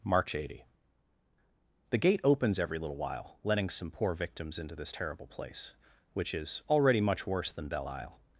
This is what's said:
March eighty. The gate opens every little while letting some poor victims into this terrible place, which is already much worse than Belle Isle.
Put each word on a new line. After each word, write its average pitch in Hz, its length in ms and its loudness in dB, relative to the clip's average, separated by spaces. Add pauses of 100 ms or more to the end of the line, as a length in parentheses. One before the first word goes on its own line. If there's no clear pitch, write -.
March 92 300 4
eighty. 76 320 -6 (1300)
The 120 80 2
gate 190 240 4
opens 131 340 4
every 82 220 -2
little 76 160 -4
while 67 480 -6
letting 104 260 2
some 82 220 -2
poor 95 240 -2
victims 82 420 -6
into 80 180 -8
this 78 160 -6
terrible 78 360 -6
place, - 480 -8 (400)
which 90 200 -2
is 78 340 -4
already 139 320 6
much 104 260 2
worse 92 240 -2
than 76 180 -6
Belle 69 200 -4
Isle. 67 340 -10 (200)